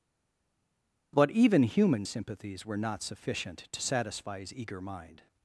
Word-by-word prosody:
But 145 +1 +6
even 225 - +6
human 125 - +3
sympathies 100 -2 -9
were 110 -2 -7
not 105 -2 -4
sufficient - - -7
to - - -6
satisfy 100 -2 -3
his 95 +1 -12
eager 105 -6 -10
mind. 85 -5 -13
105 Hz, 130 wpm, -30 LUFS, 95-125 Hz, -, But